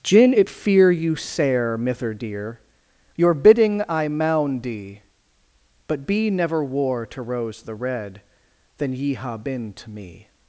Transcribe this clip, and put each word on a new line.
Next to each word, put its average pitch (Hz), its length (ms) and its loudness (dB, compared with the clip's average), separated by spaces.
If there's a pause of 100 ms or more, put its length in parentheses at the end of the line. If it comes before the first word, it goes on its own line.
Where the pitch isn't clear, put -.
"Gin 247 300 6
it 220 160 4
fear 190 420 4
you 165 260 0
sair, 123 640 -2
mither 120 360 -4
dear, 107 460 -10 (560)
Your 170 180 2
bidding 208 540 4
I 160 200 -2
maun 151 520 0
dee; 104 420 -10 (880)
But 143 180 -6
be 214 240 0
never 165 340 -2
war 131 440 -2
to - 140 -12
Rose 117 420 -6
the 110 120 -10
Red 107 460 -8 (560)
Than 131 160 -4
ye 139 200 -4
ha 120 220 -8
been 113 380 -8
to - 160 -18
me." 98 400 -16 (180)